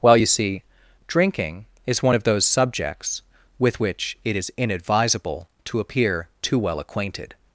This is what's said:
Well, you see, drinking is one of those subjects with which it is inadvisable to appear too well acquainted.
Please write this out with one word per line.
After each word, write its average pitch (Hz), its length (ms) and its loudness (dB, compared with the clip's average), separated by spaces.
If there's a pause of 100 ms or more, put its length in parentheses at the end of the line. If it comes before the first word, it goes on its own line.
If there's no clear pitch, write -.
Well, 117 160 8
you 117 100 6
see, 98 380 -2 (440)
drinking 107 580 -2 (200)
is 127 160 -2
one 127 140 4
of 113 100 0
those 104 220 2
subjects - 760 -2 (360)
with 120 220 2
which - 460 -4
it 107 100 -2
is 95 220 -6
inadvisable 104 920 -2 (180)
to 113 140 -4
appear 101 480 -2 (140)
too 131 180 0
well 82 200 -2
acquainted. - 560 -8 (200)